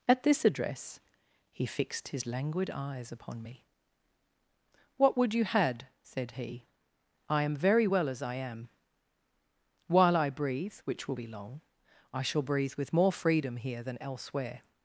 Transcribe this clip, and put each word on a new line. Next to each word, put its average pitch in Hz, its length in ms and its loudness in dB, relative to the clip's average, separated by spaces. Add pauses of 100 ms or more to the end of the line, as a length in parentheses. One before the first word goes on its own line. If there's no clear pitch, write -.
At 254 160 6
this 294 200 4
address - 560 0 (520)
he - 140 -2
fixed - 440 -4
his 131 160 -6
languid 151 440 -4
eyes 139 420 -8
upon 117 320 -10
me. 113 240 -16 (1300)
"What 269 200 4
would 240 180 2
you 233 100 2
had?" 139 420 0 (160)
said 127 300 -8
he. 123 320 -8 (640)
"I 151 140 2
am 147 120 0
very 202 320 4
well 180 240 2
as 127 120 -6
I 123 140 -4
am. 117 340 -8 (1160)
While 175 280 6
I 151 140 2
breathe, 139 460 -4 (100)
which - 240 -6
will 139 60 -2
be 117 140 -8
long, 110 340 -12 (500)
I 131 100 -4
shall 147 200 0
breathe 139 340 -2
with 143 180 -4
more 180 180 6
freedom 151 440 0
here 120 280 -6
than 123 180 -6
elsewhere. 131 600 -8 (240)